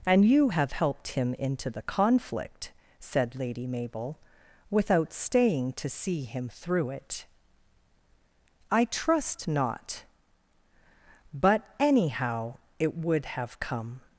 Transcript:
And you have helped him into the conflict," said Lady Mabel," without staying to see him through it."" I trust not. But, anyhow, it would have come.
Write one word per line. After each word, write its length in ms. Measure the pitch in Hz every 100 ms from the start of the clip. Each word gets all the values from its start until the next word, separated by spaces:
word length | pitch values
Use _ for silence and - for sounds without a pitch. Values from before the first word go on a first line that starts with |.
And 200 | - 190
you 240 | 208 285 277
have 240 | 165 143
helped 380 | - 156 - -
him 240 | - 123
into 360 | 127 135 135 127
the 120 | 113
conflict," 880 | - - 208 247 - 107 - - - _ _ _
said 360 | - 139 120 131
Lady 300 | 123 120 127
Mabel," 520 | 123 120 110 123 156 _ _ _ _ _
without 420 | 214 - 175 156
staying 600 | - - 247 240 147 127
to 160 | - 143
see 340 | - - 170
him 240 | 123 127 123
through 420 | - 170 180 127
it."" 360 | 139 _ - - _ _ _ _ _ _ _ _ _ _ _ _ _ _
I 140 | 220 233
trust 640 | - - 320 - - -
not. 560 | 147 123 - - - - _ _ _ _ _ _ _ _ _ - - -
But, 300 | 139 185 220 - -
anyhow, 800 | 294 269 160 110 127 113 117 - _ _
it 180 | 156 165
would 300 | 160 160 -
have 340 | - 120 -
come. 400 | - 120 113 127 _